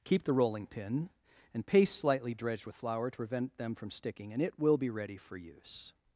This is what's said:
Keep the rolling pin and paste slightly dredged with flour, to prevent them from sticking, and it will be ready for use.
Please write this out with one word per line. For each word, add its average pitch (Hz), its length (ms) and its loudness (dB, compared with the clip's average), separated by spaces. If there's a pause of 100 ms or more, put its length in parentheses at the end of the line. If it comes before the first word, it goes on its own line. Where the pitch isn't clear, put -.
Keep 185 200 4
the 147 100 2
rolling 110 340 2
pin 120 420 -4 (440)
and 113 120 -4
paste 196 320 6
slightly 135 360 2
dredged 117 340 -4
with 107 100 -12
flour, 117 340 -4
to - 100 -10
prevent 123 400 -4
them 113 180 -6
from 107 140 -10
sticking, 104 440 -10
and 127 100 0
it 180 160 -4
will 151 180 6
be 127 140 -2
ready 104 260 -6
for 95 200 -14
use. - 560 -16 (220)